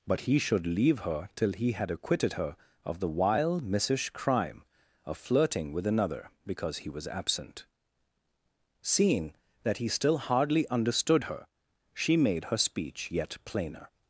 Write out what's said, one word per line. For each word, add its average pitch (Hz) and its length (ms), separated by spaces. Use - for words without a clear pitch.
But 95 140
he 139 180
should 95 260
leave 110 340
her 85 360
till 104 180
he 113 200
had 98 180
acquitted 113 420
her 76 220
of 85 160
the 95 80
vile, 110 520
missish 110 500
crime 113 540
of - 120
flirting 120 540
with 90 140
another 101 440
because 85 320
he - 120
was 76 180
absent. - 580
Seeing 110 520
that 107 140
he 117 100
still 151 300
hardly 147 500
understood 123 580
her, - 240
she - 220
made 101 300
her 113 140
speech - 520
yet 82 340
plainer. 80 460